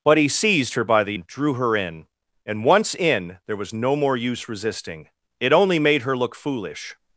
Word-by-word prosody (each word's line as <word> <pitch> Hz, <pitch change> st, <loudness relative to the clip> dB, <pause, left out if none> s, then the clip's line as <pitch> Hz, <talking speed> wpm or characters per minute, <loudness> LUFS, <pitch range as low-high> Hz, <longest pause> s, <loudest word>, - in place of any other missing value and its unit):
But 150 Hz, +1 st, +6 dB
he 150 Hz, -2 st, +5 dB
seized 145 Hz, -, +2 dB
her 115 Hz, -, 0 dB
by 110 Hz, -2 st, +3 dB
the 105 Hz, +1 st, -6 dB
and 90 Hz, -5 st, -8 dB
drew 145 Hz, +7 st, -3 dB
her 120 Hz, -3 st, 0 dB
in. 85 Hz, -6 st, -6 dB, 0.4 s
And 105 Hz, +2 st, -7 dB
once 200 Hz, +7 st, +4 dB
in 95 Hz, -, -1 dB
there 105 Hz, -, -5 dB
was 105 Hz, +1 st, -9 dB
no 125 Hz, +5 st, -1 dB
more 140 Hz, -3 st, 0 dB
use 120 Hz, 0 st, -5 dB
resisting, 100 Hz, -7 st, -8 dB, 0.3 s
it 125 Hz, -, +1 dB
only 185 Hz, -5 st, +5 dB
made 150 Hz, -1 st, +3 dB
her 135 Hz, -1 st, -2 dB
look 125 Hz, -1 st, -3 dB
foolish. 135 Hz, -8 st, -8 dB
120 Hz, 210 wpm, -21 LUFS, 105-145 Hz, 0.4 s, But